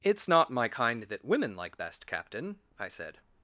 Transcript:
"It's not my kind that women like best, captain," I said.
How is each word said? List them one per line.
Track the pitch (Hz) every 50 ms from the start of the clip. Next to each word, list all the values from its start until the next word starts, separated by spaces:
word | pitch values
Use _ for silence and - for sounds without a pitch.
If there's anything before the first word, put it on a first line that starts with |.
| -
"It's | 196 208 202 -
not | - 170 165 160 -
my | 131 123 117
kind | 113 - - 120 117 117 117 107
that | 98 107 95 -
women | 127 208 294 220 120 98
like | 90 87 85 -
best, | - 87 85 - - -
captain," | - - 80 82 _ - 110 147 202 202 _ _ _ _
I | - 101
said. | 90 - - 85 78 - - _ _ _ _